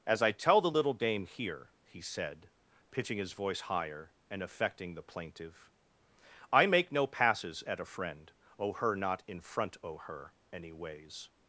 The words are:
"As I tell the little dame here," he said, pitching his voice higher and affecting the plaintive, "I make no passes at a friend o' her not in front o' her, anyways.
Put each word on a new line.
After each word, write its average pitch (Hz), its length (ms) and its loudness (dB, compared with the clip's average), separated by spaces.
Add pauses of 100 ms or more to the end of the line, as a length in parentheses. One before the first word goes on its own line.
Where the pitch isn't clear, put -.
"As 110 140 4
I 110 100 6
tell 185 300 6
the 170 100 0
little 147 240 4
dame 110 320 0
here," 85 460 -8 (120)
he - 180 -18
said, 80 480 -8 (400)
pitching 117 280 -4
his 95 160 -6
voice 98 280 -2
higher 80 520 -4 (160)
and 98 120 -6
affecting 90 520 -4
the 82 80 -10
plaintive, - 720 -12 (800)
"I 143 140 8
make 180 260 4
no 143 140 4
passes 104 580 2
at 92 160 -4
a 85 60 -6
friend 78 460 -8 (260)
o' 101 160 0
her 110 220 2
not 95 320 0
in 90 120 -8
front - 440 -4
o' 80 140 -8
her, 76 360 -12 (180)
anyways. 80 760 -12 (180)